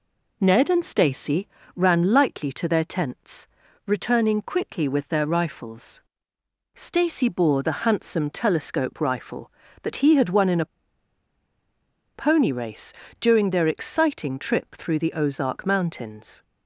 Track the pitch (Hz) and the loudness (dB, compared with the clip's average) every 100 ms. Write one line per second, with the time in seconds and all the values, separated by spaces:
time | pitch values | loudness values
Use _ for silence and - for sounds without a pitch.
0 | _ _ _ _ 190 185 269 349 - - | _ _ _ _ 4 4 4 2 0 2
1 | 151 131 - 156 - _ - - 185 170 | 2 0 -2 -2 -4 _ -18 0 2 4
2 | 175 247 285 - 143 - 165 165 160 - | 4 4 2 -2 -8 -4 -2 0 -2 -4
3 | 139 - - - - _ _ _ - 202 | -4 -6 -12 -14 -14 _ _ _ -4 -4
4 | - 240 220 214 - - - - 143 139 | 2 2 2 0 -2 -4 -4 -2 0 0
5 | - 156 151 170 170 - 117 113 - - | -2 -2 0 0 -2 -6 -14 -12 -16 -18
6 | _ _ _ _ _ _ _ - - - | _ _ _ _ _ _ _ -10 -2 0
7 | 349 - 240 175 165 139 135 139 233 208 | 0 0 -2 2 2 2 0 -2 0 0
8 | - 170 147 - 226 165 - 151 131 - | -2 -4 -4 -2 0 0 -2 -4 -4 -2
9 | 147 127 - 127 - _ - - 156 - | -2 -2 -8 -14 -14 _ -20 -10 -8 2
10 | 294 294 180 196 190 175 170 _ _ _ | 4 4 4 2 2 2 -2 _ _ _
11 | _ _ _ _ _ _ _ _ _ _ | _ _ _ _ _ _ _ _ _ _
12 | _ - 294 320 208 123 117 107 - - | _ -4 2 2 2 0 -6 -8 -10 -10
13 | - - 233 226 202 180 160 - - - | -20 -2 2 4 4 2 2 0 -2 2
14 | 320 - 143 131 - 226 - - - 156 | 2 0 -6 -6 -2 -2 -2 -12 -2 0
15 | 160 - 147 135 135 - 185 196 175 - | 0 0 -2 0 -2 -2 -2 0 0 -4
16 | 113 107 - - _ _ | -10 -12 -12 -14 _ _